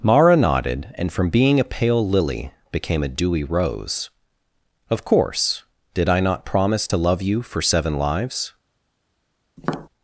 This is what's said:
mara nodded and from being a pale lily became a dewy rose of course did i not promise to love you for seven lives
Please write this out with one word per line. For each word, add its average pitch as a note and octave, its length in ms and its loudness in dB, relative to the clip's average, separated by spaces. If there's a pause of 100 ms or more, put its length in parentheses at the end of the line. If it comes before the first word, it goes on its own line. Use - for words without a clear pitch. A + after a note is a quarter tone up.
mara D#3 320 6
nodded C#2 600 0
and F2 180 -4
from F2+ 160 0
being C3 300 4
a B2+ 40 2
pale A#2 440 0
lily C#2 440 0 (200)
became D#2+ 320 -2
a C#2+ 40 -2
dewy E2 360 -2
rose C#2 640 -4 (800)
of - 160 -4
course - 560 0 (320)
did F2 160 0
i F2+ 100 4
not F#2 240 0
promise G2+ 440 -2
to - 120 -2
love F2 240 0
you G2+ 200 -2
for E2+ 200 -6
seven D#2 360 0
lives D#2 560 -4 (1500)